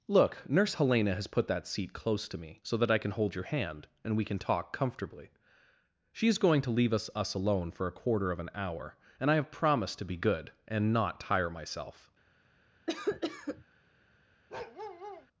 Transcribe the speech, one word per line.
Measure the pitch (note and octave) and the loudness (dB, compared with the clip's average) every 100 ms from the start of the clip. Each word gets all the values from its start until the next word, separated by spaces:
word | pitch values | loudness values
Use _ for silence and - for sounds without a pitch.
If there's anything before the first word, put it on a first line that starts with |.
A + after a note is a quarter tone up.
| - | 6
Look, | G3+ G#2+ - - | 6 6 2 0
Nurse | D#3 G3+ | 2 2
Helena | - C3+ A#2+ G#2 | 2 4 6 4
has | F#2 G2+ | 0 0
put | - - | -2 0
that | F2+ - | -4 -4
seat | - F#2 | -6 -6
close | - - G#2 - | -4 -2 -2 -2
to | E2+ | -8
me, | D#2+ - | -10 -14
so | - A2+ | -6 0
that | A2+ | 2
I | A2 | 2
can | G#2 | 0
hold | G2+ G#2 | 0 0
your | F2+ | -2
hand, | - D3 F2 D2+ - _ | -4 -4 -4 -8 -16 _
and | A2+ A2 | -2 0
we | |
can | G#2+ G2 | 0 -2
talk | - F#2 - | 0 -2 -2
comfortably. | - B2+ - F2 D2+ - _ _ _ _ _ _ _ _ | -4 -4 -2 -10 -10 -18 _ _ _ _ _ _ _ _
She | - A3+ | 0 0
is | F#3+ | 4
going | F#3 D3+ | 4 4
to | C3 | 4
leave | A#2 A#2+ | 2 2
us | G#2+ - | 2 -2
us | G#2+ G2 | -4 -2
alone | G2 G2 G2 E2+ | 0 2 2 0
for | - F#2 | -4 -6
a | |
quarter | - B2 A2 F#2+ | -2 0 2 0
of | E2+ | -2
an | F2 | -6
hour, | - F#2+ E2 C2 - _ _ | -6 -6 -6 -10 -16 _ _
and | C3+ | 2
I | D#3 | 2
have | C3+ | 0
promised | - D#3 C#3 F#2+ - | 0 2 2 0 -6
to | F2+ | -6
be | F2 | 0
good | G#2 E2 D2 _ - | 2 0 -4 _ -6
and | A2 G#2+ | 0 2
not | A2+ F#2+ - | 2 0 -4
tire | - G2 E2+ | 0 0 0
myself." | E2+ D2+ E2+ D2 - _ _ _ _ _ _ _ _ - - - - D#4 - - - - _ _ _ _ _ _ _ _ - A#4 C4 G#4 F4 G4+ F4 C4 _ | -4 -10 -10 -10 -14 _ _ _ _ _ _ _ _ -8 -4 -4 -4 -8 -8 -10 -10 -14 _ _ _ _ _ _ _ _ -12 -12 -12 -12 -12 -14 -14 _ _